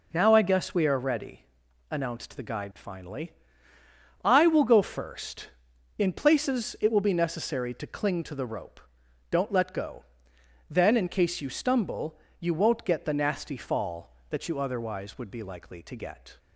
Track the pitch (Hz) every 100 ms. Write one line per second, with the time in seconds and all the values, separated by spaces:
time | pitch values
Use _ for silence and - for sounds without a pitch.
0 | _ 165 208 220 190 185 - 180 156 135
1 | 135 117 110 - _ _ _ _ _ 151
2 | 127 117 - - 113 110 101 - - 95
3 | 90 110 170 _ _ _ _ _ _ _
4 | _ _ 196 269 339 311 233 226 - -
5 | 87 - - - - _ _ _ _ -
6 | 196 - 294 311 - 262 - - 220 214
7 | 196 175 165 - - 135 123 123 143 -
8 | 208 175 - 135 123 107 78 - _ _
9 | _ _ _ 170 202 190 180 - 85 62
10 | _ _ _ _ _ _ _ 151 180 240
11 | 180 - 175 - 139 - - 262 147 104
12 | 151 - _ _ 170 160 214 226 - 160
13 | - 147 147 147 - 135 - 135 98 85
14 | - _ _ 147 - 143 139 123 113 101
15 | 101 - 110 117 95 90 - 90 - 117
16 | 87 76 - - _